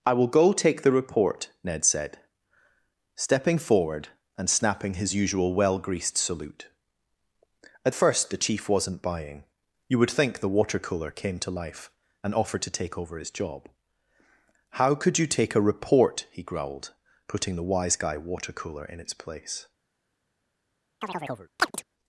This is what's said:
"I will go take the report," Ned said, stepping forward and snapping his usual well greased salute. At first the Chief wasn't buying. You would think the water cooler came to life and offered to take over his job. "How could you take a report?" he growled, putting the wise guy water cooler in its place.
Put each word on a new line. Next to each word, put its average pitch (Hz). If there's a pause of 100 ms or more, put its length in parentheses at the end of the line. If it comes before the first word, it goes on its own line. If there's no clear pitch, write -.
"I 127
will 123
go 160
take 175
the 139
report," 127 (120)
Ned 82
said, 73 (960)
stepping 160
forward 78 (260)
and 92
snapping 101
his 95
usual 95
well 95
greased 90
salute. - (1160)
At 131
first -
the 95
Chief -
wasn't 95
buying. 78 (460)
You 127
would 120
think 135
the 101
water 101
cooler 80
came 95
to 101
life 87 (320)
and 101
offered 107
to 85
take -
over 85
his 73
job. 78 (1040)
"How 135
could 175
you 160
take -
a 110
report?" -
he 87
growled, 71 (340)
putting 95
the 85
wise 90
guy 78
water 87
cooler 76
in 85
its -
place. - (2500)